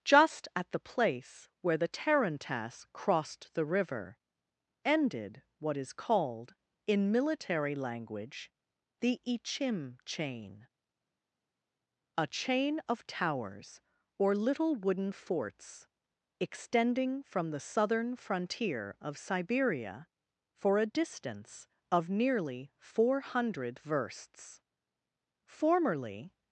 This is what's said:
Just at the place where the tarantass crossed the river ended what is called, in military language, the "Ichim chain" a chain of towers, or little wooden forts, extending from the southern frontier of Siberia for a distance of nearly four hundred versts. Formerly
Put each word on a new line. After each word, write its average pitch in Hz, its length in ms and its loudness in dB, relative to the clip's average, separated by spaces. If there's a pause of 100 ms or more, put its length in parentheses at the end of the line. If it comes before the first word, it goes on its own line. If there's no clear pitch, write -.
Just - 520 8
at 180 160 -2
the - 80 -2
place - 680 -2 (120)
where 165 160 4
the 165 100 2
tarantass 151 1040 0
crossed - 600 0
the 160 120 0
river 143 520 -2 (680)
ended 156 600 0 (160)
what 151 180 -2
is 135 160 -6
called, 127 640 -2 (320)
in 202 240 2
military 202 640 0
language, 117 760 -8 (480)
the 240 280 0
"Ichim 220 760 -4
chain" 113 640 -8 (1500)
a 156 120 2
chain 277 600 -2
of 240 200 -4
towers, 117 760 -4 (360)
or 202 180 4
little 277 400 0
wooden 196 360 0
forts, - 760 -6 (520)
extending 247 840 0
from 170 260 -2
the 147 100 -4
southern 226 560 0
frontier 175 840 -4
of 147 180 -8
Siberia 175 880 -2 (480)
for 202 240 2
a 220 80 4
distance 135 800 -6 (240)
of 175 200 2
nearly 190 680 0
four 254 440 2
hundred 170 560 -2
versts. - 840 -4 (840)
Formerly 175 880 0 (180)